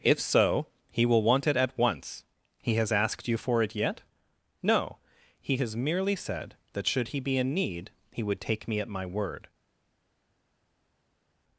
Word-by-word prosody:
"If - - +5
so, - - +3 0.2
he 115 - +2
will 120 -2 +5
want 125 +5 +4
it 145 - +4
at 130 0 +1
once. 115 - -1 0.4
He 115 - 0
has 110 -1 +1
asked 110 +2 +1
you 115 -1 +2
for 120 0 +1
it 110 0 -1
yet?" 105 - -1 0.6
"No; - - +2 0.4
he 135 - -1
has 120 -5 -2
merely 180 - +1
said - - -7 0.2
that 100 - -4
should 125 -4 +2
he 145 - -3
be 135 0 -1
in 130 +1 +1
need 95 - -2 0.2
he 115 - -4
would 100 -2 -2
take 110 +4 -3
me 105 -2 0
at 105 - -3
my 95 -3 -5
word." 100 +1 -5
115 Hz, 170 wpm, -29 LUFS, 105-130 Hz, 0.6 s, If